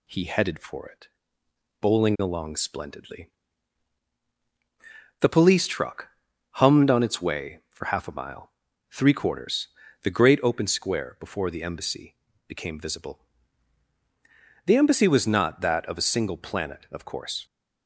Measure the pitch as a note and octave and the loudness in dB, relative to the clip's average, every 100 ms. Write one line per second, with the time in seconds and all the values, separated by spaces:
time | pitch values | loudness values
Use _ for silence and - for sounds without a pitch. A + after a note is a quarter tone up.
0 | _ - E2+ - F#2+ D2+ - C#2 - _ | _ -8 -4 -2 -2 -4 -12 -14 -14 _
1 | - _ _ _ _ _ _ _ G#2 A2 | -20 _ _ _ _ _ _ _ 2 4
2 | A2 G#2 F#2+ E2+ D#2 D2+ - C2+ D2 - | 2 2 -2 -4 -6 -8 -8 -8 -12 -14
3 | - - E2 _ _ _ _ _ _ _ | -18 -18 -18 _ _ _ _ _ _ _
4 | _ _ _ _ _ _ _ _ - - | _ _ _ _ _ _ _ _ -20 -20
5 | _ _ C#3 E3 F3 F#3 - - B1+ - | _ _ 2 6 6 6 0 -4 -6 -8
6 | - _ _ _ _ - C3+ D3 C#3 A#2+ | -20 _ _ _ _ 4 6 8 6 4
7 | A#2 - F2 D2 C#2+ D2+ _ _ - F#2+ | 0 -2 -4 -4 -8 -16 _ _ -6 -6
8 | - C#2 C2 C2+ - _ _ _ _ - | -6 -12 -12 -14 -18 _ _ _ _ 0
9 | C3+ C#3 F#2+ C2+ B1 - - _ - _ | 2 2 -2 -6 -8 -10 -10 _ -20 _
10 | G2 F2+ B2 D3 B2 A#2 G2+ - F#2+ E2+ | -4 4 6 6 0 -2 -4 -4 -4 -4
11 | B1+ - - G2+ F#2 E2 F2 E2 - - | -6 -14 -12 -6 -6 -6 -8 -8 -10 -10
12 | - _ _ _ _ - F2 D#2 D#2 D2 | -14 _ _ _ _ -12 -10 -10 -10 -10
13 | C#2+ - _ _ _ _ _ _ _ _ | -12 -16 _ _ _ _ _ _ _ _
14 | _ _ _ _ _ _ - A#3+ D4 C#4 | _ _ _ _ _ _ 2 6 6 6
15 | G3+ C3+ A2 G#2+ D#2+ - F2+ E2 - - | 4 4 4 2 0 -2 -2 -2 -4 -6
16 | - A#2+ G#2+ E2+ - F#2+ D2+ C#2 _ D2 | -4 -2 -4 -6 -6 -6 -6 -12 _ -16
17 | - - - - - _ _ _ | -12 -14 -12 -14 -16 _ _ _